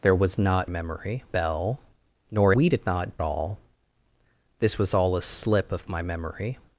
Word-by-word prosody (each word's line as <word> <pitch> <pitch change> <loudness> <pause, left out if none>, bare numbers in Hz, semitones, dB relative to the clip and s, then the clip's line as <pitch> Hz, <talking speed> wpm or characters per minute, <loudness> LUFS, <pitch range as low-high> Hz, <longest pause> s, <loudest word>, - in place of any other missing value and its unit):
There 95 -1 +3
was 95 0 +1
not 95 -3 -1
memory 85 +8 -9
bell, 90 - -5 0.5
nor 100 -2 +3
we 160 +7 +3
did - - -2
not 90 -1 -5
all. 105 +1 -6 1.0
This 110 0 +3
was 100 -2 +1
all 90 -2 +1
a 90 - -4
slip - - +7
of - - -9
my 85 - -6
memory. 85 +8 -9
95 Hz, 160 wpm, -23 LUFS, 85-105 Hz, 1.0 s, slip